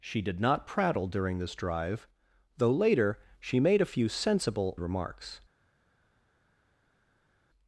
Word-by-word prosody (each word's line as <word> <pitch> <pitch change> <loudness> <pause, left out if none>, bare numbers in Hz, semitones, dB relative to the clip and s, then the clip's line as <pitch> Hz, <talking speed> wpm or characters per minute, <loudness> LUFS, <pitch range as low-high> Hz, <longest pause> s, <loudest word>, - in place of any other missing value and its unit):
She 115 - -4
did 95 -2 -5
not 130 +7 +2
prattle 170 - 0
during 95 -1 -3
this 90 0 -6
drive, 90 +5 -4 0.5
though 120 -1 +3
later 130 - +3 0.2
she 125 - 0
made 190 +9 +5
a - - +5
few 120 -8 -1
sensible 110 - 0
remarks. 90 0 -7
105 Hz, 115 wpm, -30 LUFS, 90-140 Hz, 0.5 s, made